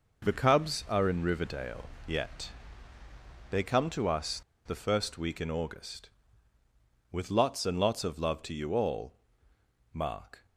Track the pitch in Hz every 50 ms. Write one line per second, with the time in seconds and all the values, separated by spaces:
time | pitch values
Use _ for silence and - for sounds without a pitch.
0 | _ _ _ _ - 104 95 - - 131 135 151 160 156 - - - - 107 101
1 | 98 95 90 87 85 87 87 80 85 64 - 69 64 62 58 60 - - - -
2 | - - 80 76 64 - - - - - - - - - - - - - - -
3 | - - - - - - - - - - - 98 95 - 123 127 147 160 - 151
4 | 113 87 80 76 73 - - - - _ _ _ _ - 90 - - 101 104 104
5 | 101 - - - 82 85 80 - 82 80 80 82 82 76 - - - - - -
6 | - - _ _ _ _ - _ _ _ _ _ _ _ _ _ _ _ _ _
7 | _ _ 92 90 87 - 98 110 127 135 - - - 95 90 90 98 110 113 -
8 | - 90 78 80 80 80 80 78 - - 85 76 76 73 95 120 110 85 65 52
9 | 55 - _ _ _ _ _ _ _ _ _ _ _ _ _ _ _ _ - 82
10 | 78 69 53 50 - - - - _ _ _